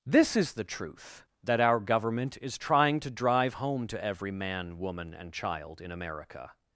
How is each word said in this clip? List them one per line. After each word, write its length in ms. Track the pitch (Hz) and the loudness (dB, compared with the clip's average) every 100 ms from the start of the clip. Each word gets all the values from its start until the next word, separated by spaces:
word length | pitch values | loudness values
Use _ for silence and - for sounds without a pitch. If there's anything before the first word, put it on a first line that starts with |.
This 300 | - 262 320 | 6 6 6
is 180 | 233 160 | 4 0
the 100 | 113 | -2
truth 600 | 101 - 80 - - - _ _ | -6 -6 -8 -10 -18 -20 _ _
that 180 | - 117 | 0 4
our 180 | 120 117 | 6 4
government 560 | 101 113 113 113 131 - | 2 2 2 -2 -4 -8
is 160 | 131 - | -10 -8
trying 420 | - 147 147 151 | 2 4 6 2
to 100 | 143 | -4
drive 420 | 117 123 127 127 | 0 4 4 2
home 300 | 110 139 135 | -2 -4 -2
to 180 | 113 110 | -4 -4
every 280 | 104 95 98 | -4 -4 -6
man, 480 | 98 95 92 87 85 | -4 -4 -4 -6 -6
woman 340 | 92 87 85 | -6 -6 -10
and 180 | 82 87 | -12 -12
child 480 | - 101 80 76 80 | -6 -6 -6 -8 -12
in 120 | 90 | -10
America. 640 | 87 87 78 76 - 65 _ _ | -8 -8 -8 -12 -14 -16 _ _